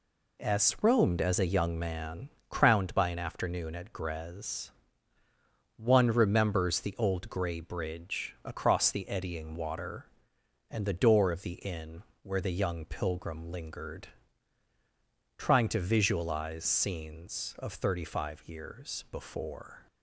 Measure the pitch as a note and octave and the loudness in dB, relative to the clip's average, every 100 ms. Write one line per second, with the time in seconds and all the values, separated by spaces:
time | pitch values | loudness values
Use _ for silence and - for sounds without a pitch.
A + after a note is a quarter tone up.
0 | _ _ _ - A#2+ G2+ - - G#3+ C4 | _ _ _ -6 0 2 2 4 4 6
1 | B2 E2+ F2 F#2 F2+ F2+ E2+ E2 E2 D#2+ | 4 4 2 2 2 2 0 -2 -4 -4
2 | D#2+ E2+ C#3 _ _ - C3 G#2+ F#2+ - | -6 -8 -12 _ _ 4 6 6 4 2
3 | F2+ E2+ E2+ - F2+ F2 D#2+ E2+ F2 - | 2 0 -6 -4 -4 -2 -4 -8 -10 -6
4 | D#2+ D#2+ E2+ F#2 G#2 - - _ _ _ | -4 -4 -8 -10 -10 -10 -12 _ _ _
5 | _ _ _ _ _ _ _ - A2 B2+ | _ _ _ _ _ _ _ -6 6 6
6 | A#2+ A2+ G#2 G#2+ G#2+ G2 F2+ - G#2 - | 8 6 6 6 4 4 2 0 -4 0
7 | G2+ F#2 - F#2+ F2+ E2+ D#2+ F2 D#2+ E2 | 0 0 -2 -2 -2 -4 -6 -4 -4 -6
8 | E2+ - - - - - B2 F#2 - G#2 | -8 -8 -8 -12 -12 0 2 4 2 -2
9 | - G2 F2 E2+ D#2+ D#2+ D#2+ E2 F2 F2 | -4 -4 -2 -6 -6 -6 -4 -4 -6 -10
10 | - _ _ _ _ _ _ A2+ G2+ F2+ | -14 _ _ _ _ _ _ -4 -2 4
11 | A#2+ G#2+ F#2 E2+ - F#2 G2+ E2+ D#2+ E2 | 6 6 4 0 -6 -6 -6 -8 -8 -14
12 | - _ G2 F#2+ F2+ F2 F2+ E2+ D#2+ - | -16 _ -4 -2 -2 0 0 0 -6 -2
13 | G2 F2+ - D#2+ E2 F2 D#2+ D#2 D#2+ E2+ | 0 0 -4 -6 -6 -8 -8 -8 -8 -10
14 | - - _ _ _ _ _ _ _ _ | -14 -20 _ _ _ _ _ _ _ _
15 | _ _ _ - - C3+ A2+ G#2+ F2+ A2 | _ _ _ -8 4 4 4 0 2 4
16 | G2 F2 E2 D2+ D#2 D#2+ - - G#2 E2+ | 4 2 0 -2 -4 -6 -2 0 0 -4
17 | D#2 D#2+ F2 - - - A2+ - G#2+ F2 | -8 -12 -12 -10 -10 -8 -8 -2 -2 -2
18 | D#2+ F2+ D2+ D#2 - D#2+ D2+ G#2+ C#3+ - | -4 -4 -6 -8 -12 -10 -10 -12 -10 -10
19 | - D2 - - D#2 D2 - - - _ | -8 -10 -8 -8 -8 -10 -14 -20 -20 _